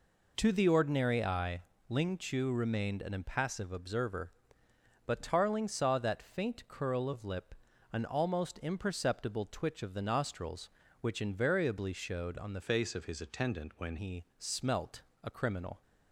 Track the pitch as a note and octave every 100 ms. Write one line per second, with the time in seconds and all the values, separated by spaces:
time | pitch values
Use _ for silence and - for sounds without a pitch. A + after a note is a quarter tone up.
0 | _ _ _ - A3 G3 F#3 D#3+ D3 C#3+
1 | B2 A#2+ G2 F2+ F2+ F2 - _ - B2+
2 | E3+ F#3 - C3 C3 A#2+ A#2 G#2+ G2+ G2+
3 | F2+ G2 F#2 - C3 - F#2 F#2 F2+ A2
4 | B2 F#2 E2 _ _ - _ _ _ _
5 | - A#2 - E3+ G#3 G#3+ G#3+ - C3+ C3
6 | A#2 G#2 - - G#3+ A#3 - - C3+ B2+
7 | C3 B2 G#2 F#2 - - - _ _ A2
8 | A2+ C#3+ F3 F3+ F3+ - D3+ F#3 G#3 -
9 | C3+ - A#2+ G#2+ G#2 - D#3+ - G2+ F#2+
10 | G2+ B2 C#3+ - E2 F2 - _ - _
11 | A2+ - G#2 F#2+ C3 F#3+ D3+ G2+ F#2+ F2+
12 | - F2+ F2 F2+ G2+ G2 - A#2 A2 F#2
13 | E2+ E2 D#2 - B2+ F2 G2 - E2+ D#2+
14 | G2 F2+ - _ - - C3 G#2+ E2 -
15 | _ _ - - B2 F#2+ F2+ F#2+ _ _
16 | _